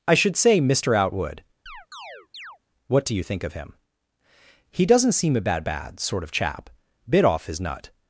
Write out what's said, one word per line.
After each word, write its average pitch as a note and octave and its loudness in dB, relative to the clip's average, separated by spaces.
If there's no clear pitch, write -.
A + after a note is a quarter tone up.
I E3+ 6
should F3 2
say A3+ 4
Mister C3+ 2
Outwood. F#2+ -2
What C3+ 0
do A#2 -4
you F2+ -2
think F#2+ -8
of D#2 -8
him?" D2 -14
"He - 0
doesn't A#3+ 6
seem D3 2
a A2 2
bad F2 -2
bad D2+ -8
sort F2 -4
of D#2 -16
chap. - -4
Bit E3+ 4
off F2 2
his E2 -8
nut. D#2 -6